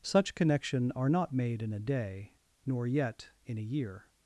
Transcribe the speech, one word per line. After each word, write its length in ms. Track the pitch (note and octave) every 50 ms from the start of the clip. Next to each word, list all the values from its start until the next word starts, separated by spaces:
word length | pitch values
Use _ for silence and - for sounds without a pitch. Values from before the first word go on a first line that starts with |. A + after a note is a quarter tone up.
Such 340 | - - - G3 G3 - -
connection 560 | - F3+ D#3 D3 C#3 - - - B2+ B2 B2 -
are 140 | B2+ C3 C3+
not 240 | D#3+ F3+ F3 - C3+
made 280 | B2+ B2 A#2+ A#2 G#2+
in 120 | A2+ G#2+ G#2+
a 60 | G#2
day 540 | G#2+ A#2+ C#3 C3 A2 F#2+ F#2+ G2 G#2 - _ _ _ _ _ _ _
nor 220 | C3 C3 A#2+ A#2+
yet 420 | B2 B2+ D3 C#3 A#2 G#2+ - - - _ _ _
in 120 | - A#2
a 40 | A2
year. 440 | G#2+ A2 C3 D3+ B2+ G2+ F#2 G2+ - _ _ _ _